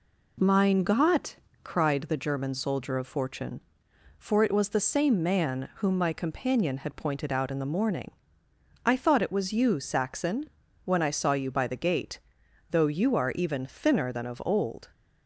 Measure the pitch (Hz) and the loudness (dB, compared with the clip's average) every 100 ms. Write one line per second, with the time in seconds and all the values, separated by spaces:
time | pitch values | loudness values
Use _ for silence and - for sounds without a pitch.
0 | _ _ _ - 190 196 196 190 175 220 | _ _ _ 0 4 4 4 4 2 4
1 | 320 359 - - _ _ - 180 156 143 | 4 2 -2 -18 _ _ -6 0 2 2
2 | 131 147 151 143 135 131 - 139 127 131 | -2 -4 -2 -2 -4 -4 -2 -2 -2 -4
3 | 127 147 131 - 123 123 _ _ _ _ | -4 -4 -4 -6 -8 -8 _ _ _ _
4 | - - - 214 220 202 202 214 - 285 | -20 -20 -2 2 4 2 0 -2 0 0
5 | 294 202 165 190 151 131 131 - 190 185 | 2 2 2 2 0 -2 -6 -4 -2 0
6 | 170 160 165 - 254 262 160 135 - - | -2 -2 -6 -4 0 0 0 -2 -6 -4
7 | 151 139 139 131 135 135 135 170 220 160 | -4 -4 -4 -2 -2 -4 -4 -2 -2 -2
8 | - _ _ _ _ _ _ _ - 254 | -8 _ _ _ _ _ _ _ 0 2
9 | 330 269 196 196 190 214 254 151 - 139 | 4 4 2 -2 -2 0 2 2 0 -2
10 | 127 - 170 226 302 _ _ _ - 180 | -2 -2 -2 -2 -6 _ _ _ -2 0
11 | 151 147 156 139 131 131 123 127 175 160 | 0 0 0 0 0 -2 -2 -2 0 0
12 | - - _ _ _ _ _ 165 151 151 | -4 -14 _ _ _ _ _ 2 2 2
13 | 254 202 127 - 170 139 131 - 302 226 | 2 2 0 -2 -2 -2 -6 -2 2 2
14 | 127 120 120 120 - 208 120 - - _ | 2 -4 -6 -6 -2 0 -2 -6 -18 _
15 | _ _ | _ _